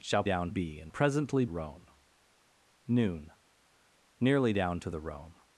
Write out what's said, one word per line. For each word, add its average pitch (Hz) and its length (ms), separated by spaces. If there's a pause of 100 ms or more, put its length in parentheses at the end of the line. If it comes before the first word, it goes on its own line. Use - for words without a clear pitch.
Shall 104 240
down 90 260
be 80 320
in 78 100
presently 139 600
Rhone. 80 380 (1000)
Noon. 92 420 (880)
Nearly 127 360
down 90 260
to 92 100
the 82 120
Rhone. 78 340 (240)